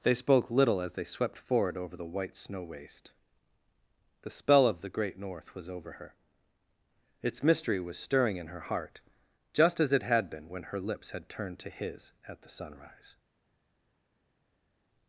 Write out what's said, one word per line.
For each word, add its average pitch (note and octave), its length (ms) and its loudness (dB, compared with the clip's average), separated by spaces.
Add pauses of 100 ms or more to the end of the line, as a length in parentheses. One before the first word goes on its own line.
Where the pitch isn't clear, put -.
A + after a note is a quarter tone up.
They B2+ 100 4
spoke C3 360 4
little A#2 320 4
as F2+ 120 -4
they F#2 100 -4
swept - 340 -2
forward G2 400 0
over F2+ 180 -6
the E2+ 100 -6
white F#2 300 -4
snow F#2+ 280 -8
waste. D2+ 500 -14 (1080)
The - 60 -8
spell C#3 380 6
of F2+ 140 0
the G2 80 -8
great G#2 280 -2
North F#2+ 380 -8
was F2 140 -8
over E2 240 -8
her. - 220 -14 (1040)
Its - 220 -2
mystery D3 360 4
was F2 180 -6
stirring A#2+ 400 2
in E2+ 100 -8
her E2+ 140 -10
heart, E2+ 400 -6 (520)
just E3+ 260 6
as C#3 140 4
it C3 100 2
had A2 260 2
been D#2 200 -10
when F2+ 140 -6
her - 160 -6
lips G2+ 320 -4
had F2 180 -10
turned F#2 300 -6
to - 100 -10
his - 440 -8 (140)
at F2 140 -12
the - 80 -20
sunrise. C#2+ 680 -14 (1900)